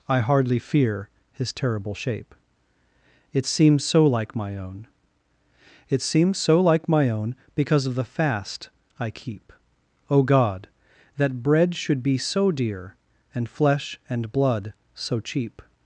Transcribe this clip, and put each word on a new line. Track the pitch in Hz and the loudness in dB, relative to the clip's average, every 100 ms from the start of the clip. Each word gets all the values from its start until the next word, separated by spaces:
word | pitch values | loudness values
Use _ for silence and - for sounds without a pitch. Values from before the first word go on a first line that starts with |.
| - | 0
I | 131 | 0
hardly | 113 143 127 123 | 2 2 2 -2
fear | - 151 123 101 101 _ _ | 0 2 2 -2 -10 _ _
his | - 127 | -8 -8
terrible | - 127 110 101 | -4 -4 -4 -6
shape, | 101 - 104 - - _ _ _ _ _ _ _ _ _ | -6 -6 -6 -10 -20 _ _ _ _ _ _ _ _ _
It | 139 | -2
seems | - - 156 143 | -2 4 4 4
so | - 165 156 | 2 4 4
like | 117 110 | 2 -4
my | 117 101 98 | -6 -6 -8
own, | 92 98 110 _ _ _ _ _ _ _ _ - _ | -10 -12 -18 _ _ _ _ _ _ _ _ -20 _
It | 135 | -4
seems | - 160 180 185 | 0 2 2 2
so | - 165 | 2 4
like | 180 160 - | 4 2 2
my | 156 135 | 2 2
own | 110 110 131 _ | 0 -4 -8 _
Because | - 139 151 | -4 0 0
of | 131 | 0
the | 123 | -4
fast | 120 - 156 107 98 - - _ _ - | -6 -2 -2 -2 -6 -16 -18 _ _ -8
I | 117 | -8
keep; | - - 101 _ _ _ _ _ _ _ | -8 -12 -12 _ _ _ _ _ _ _
O | 139 | 2
God! | 131 135 113 95 98 _ _ _ _ - | 4 4 2 -2 -14 _ _ _ _ -4
that | 139 127 | -2 0
bread | 127 151 180 | 2 4 4
should | 170 - 139 | 0 -2 0
be | 127 131 | 0 -2
so | - 196 196 | -2 0 0
dear, | 139 117 95 90 _ _ _ _ | 0 -4 -4 -12 _ _ _ _
And | 123 117 | -8 -8
flesh | - 147 143 - - _ | 0 0 0 -4 -16 _
and | 120 117 | -6 -4
blood | 135 135 113 104 - _ | 0 0 0 -6 -16 _
so | - - 117 | -16 -6 -6
cheap! | - 147 117 - _ _ | -4 -6 -6 -12 _ _